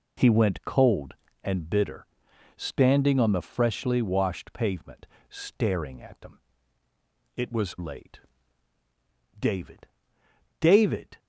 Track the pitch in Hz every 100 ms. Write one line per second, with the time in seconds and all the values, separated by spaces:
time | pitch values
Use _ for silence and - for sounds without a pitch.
0 | _ - 127 110 107 90 - - 131 90
1 | 69 - _ _ - 92 80 101 101 -
2 | - _ _ _ - _ - - 127 139
3 | 139 135 117 92 - - 120 - 127 123
4 | 107 95 95 90 - - 113 90 - -
5 | - _ _ - - _ 110 90 71 64
6 | - - 92 - _ _ _ _ _ _
7 | _ _ _ - 123 117 101 - 85 69
8 | - - _ _ _ _ _ _ _ _
9 | _ _ _ 104 113 95 73 - - _
10 | _ _ _ _ _ _ 160 208 202 113
11 | - -